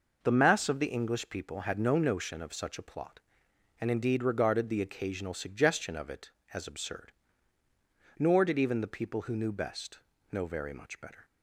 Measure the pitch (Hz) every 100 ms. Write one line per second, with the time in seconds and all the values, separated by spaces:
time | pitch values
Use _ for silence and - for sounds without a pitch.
0 | _ _ - 123 147 208 - 139 147 120
1 | 117 117 - 95 - 90 101 98 117 151
2 | 151 92 - 78 82 - 80 - - -
3 | - - _ _ _ _ _ _ 117 117
4 | 123 127 123 117 110 110 113 107 98 -
5 | 98 92 98 87 98 101 151 160 - 80
6 | 69 67 - _ _ 95 - 71 - -
7 | - _ _ _ _ _ _ _ _ _
8 | _ - 156 180 185 143 131 120 104 -
9 | 110 110 110 113 110 101 76 - - -
10 | _ _ _ 101 87 82 71 67 - -
11 | - - - _